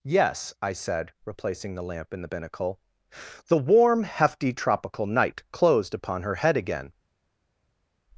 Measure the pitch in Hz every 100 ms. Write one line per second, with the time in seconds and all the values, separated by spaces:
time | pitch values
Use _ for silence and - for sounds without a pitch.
0 | 135 180 113 - - - 101 95 - 85
1 | 82 _ - 101 107 90 101 90 90 85
2 | 80 95 82 87 82 - 92 95 _ _
3 | _ - - - _ 165 131 220 240 233
4 | 202 - 156 - 131 123 - 104 98 -
5 | 101 117 107 - _ - 170 127 98 104
6 | - 92 104 95 160 139 92 78 67 _
7 | _ _ _ _ _ _ _ _ _ _
8 | _